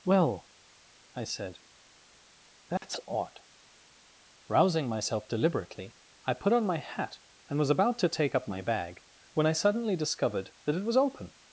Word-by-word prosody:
"Well," 180 - +3 0.6
I - - -6
said, - - -6 1.1
"that's - - -3
odd." - - -4 1.1
Rousing 160 -7 +4
myself 110 -1 -2
deliberately 120 +10 -1 0.3
I - - +2
put 200 - +2
on 240 -2 +4
my 180 -4 +1
hat 150 - -6 0.3
and 145 - -2
was 150 -2 +3
about 200 +10 +4
to 175 - +4
take 150 -5 +1
up 130 - +1
my 95 -1 -5
bag 90 -5 -3 0.3
when 155 0 +4
I 160 - +5
suddenly 205 +4 +2
discovered 115 - -1
that 150 +2 +2
it 195 - -3
was 230 +2 +1
open. 275 0 +2
160 Hz, 150 wpm, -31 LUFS, -, 1.1 s, I